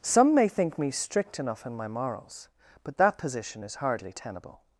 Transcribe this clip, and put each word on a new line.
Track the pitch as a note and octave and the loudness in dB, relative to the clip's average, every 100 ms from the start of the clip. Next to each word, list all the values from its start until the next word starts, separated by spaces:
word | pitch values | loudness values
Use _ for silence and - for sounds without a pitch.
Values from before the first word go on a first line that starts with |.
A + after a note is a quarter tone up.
Some | - A#3 C#4 | 4 6 6
may | D4+ | 6
think | G#3+ - E3+ - | 4 2 -2 0
me | C#3+ | -4
strict | - - G#3 G3 - | -4 -2 -2 -2 -6
enough | C3 G#2+ B2+ | -6 -6 -10
in | |
my | A#2 A2 | -10 -8
morals, | A2+ C3 G#2 - - - _ _ _ | -6 -6 -6 -12 -20 -20 _ _ _
but | - C#3 | -14 4
that | G3 - | 4 4
position | D#3 B2 G#2 G#2+ | -6 -6 -8 -12
is | G2+ | -14
hardly | - C#3 A2 F#2+ | -6 -4 -4 -6
tenable. | - - F#2+ D2 - _ | -12 -12 -12 -14 -20 _